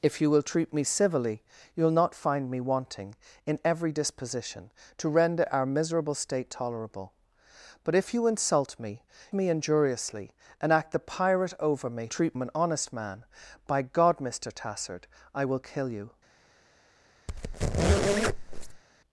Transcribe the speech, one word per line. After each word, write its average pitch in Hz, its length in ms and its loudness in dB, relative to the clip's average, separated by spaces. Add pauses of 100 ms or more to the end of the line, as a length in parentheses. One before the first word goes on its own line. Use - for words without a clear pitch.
If - 180 2
you 151 120 4
will 147 100 6
treat - 320 -2
me 147 100 0
civilly 131 600 0 (320)
you'll 160 240 4
not 170 160 4
find 143 340 0
me 127 100 -4
wanting 123 540 -4 (320)
in 156 180 0
every 165 280 0
disposition 123 800 -6 (260)
to 156 200 0
render 170 320 4
our 135 160 2
miserable 151 500 0
state - 340 -4
tolerable; 110 640 -8 (720)
but 160 100 0
if 185 180 4
you 240 140 0
insult 190 540 2
me, 113 240 -10 (300)
me 190 160 2
injuriously, 147 840 0 (280)
and 156 120 2
act 160 180 2
the 160 80 -2
pirate 185 640 0
over 143 280 0
me, 117 180 -6
treat 165 320 -2
am 127 80 -6
an 123 120 -6
honest 165 380 -2
man, 107 320 -8 (420)
by 139 160 0
God, 165 380 4
Mister 123 320 -6
Tassard, - 560 -10 (260)
I 139 120 0
will 131 140 0
kill 131 340 -6
you." 107 240 -10 (3000)